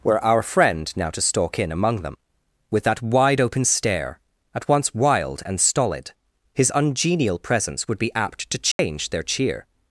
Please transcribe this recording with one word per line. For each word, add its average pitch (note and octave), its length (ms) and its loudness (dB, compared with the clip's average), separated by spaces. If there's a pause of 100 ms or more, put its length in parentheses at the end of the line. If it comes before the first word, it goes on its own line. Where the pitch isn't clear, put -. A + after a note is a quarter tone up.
Were A2 220 2
our A2+ 160 6
friend G2 540 2
now E2+ 160 -2
to G2 100 -6
stalk - 380 0
in F2+ 120 -2
among G#2 300 0
them, D2 140 -10 (560)
with G#2+ 140 0
that A2 180 0
wide C3 360 4
open B2+ 260 0
stare, D#2+ 540 -2 (360)
at - 120 -6
once D3 280 2
wild G#2+ 500 2
and F#2+ 160 -2
stolid, F#2 500 0 (440)
his B2+ 180 2
ungenial C#3+ 640 0
presence G2 500 -4
would A2+ 120 -4
be A#2 160 -2
apt - 340 -4
to - 80 -4
change - 540 -2
their E2 120 -4
cheer. - 440 -4 (240)